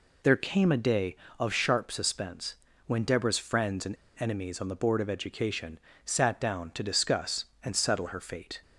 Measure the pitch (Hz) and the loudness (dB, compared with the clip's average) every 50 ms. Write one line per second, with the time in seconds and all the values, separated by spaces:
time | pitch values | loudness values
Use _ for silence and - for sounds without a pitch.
0 | _ _ _ _ - 139 131 - - - - 196 190 180 147 123 113 127 113 104 | _ _ _ _ 6 6 6 6 4 -2 2 4 4 4 4 4 2 2 2 2
1 | 92 90 - - - - - - 120 113 - - - - 127 113 104 - - - | 0 -2 -6 -10 -20 -20 -6 -4 -4 -2 0 0 2 2 2 2 0 -4 -6 -2
2 | 104 - - - 101 90 87 - - - - _ _ _ _ _ _ - 123 113 | -2 -2 -2 -2 -8 -8 -8 -10 -10 -12 -12 _ _ _ _ _ _ -2 0 0
3 | 110 - 127 123 123 113 101 - - - - 117 113 101 98 95 - 98 - _ | 2 4 2 4 4 2 0 0 -2 0 0 2 2 2 -2 -2 -4 -6 -8 _
4 | _ _ _ - 123 113 107 98 92 92 90 - 98 92 95 - - 117 113 107 | _ _ _ -4 -4 -2 -2 -4 -4 -6 -6 -6 -4 -6 -2 2 2 2 2 2
5 | 104 104 98 92 - 98 - - 117 110 98 - - 82 80 - _ - - - | 0 -2 -4 -4 -6 -10 -4 -2 -2 -2 -2 -4 -8 -10 -12 -16 _ -20 -20 -18
6 | _ - - - 135 120 107 - 131 110 98 90 85 85 - - 110 104 92 - | _ -4 2 2 4 2 2 0 -2 -2 -2 -4 -6 -8 -6 -6 -6 -2 0 0
7 | - - 131 92 - - - - - _ _ _ - 127 98 - - - 107 95 | 2 2 0 0 0 -4 -6 -6 -6 _ _ _ -8 -4 -2 0 2 2 2 0
8 | 87 - - 90 - - - 85 85 _ - - _ _ _ | 0 -6 -8 -10 -8 -10 -12 -12 -10 _ -14 -14 _ _ _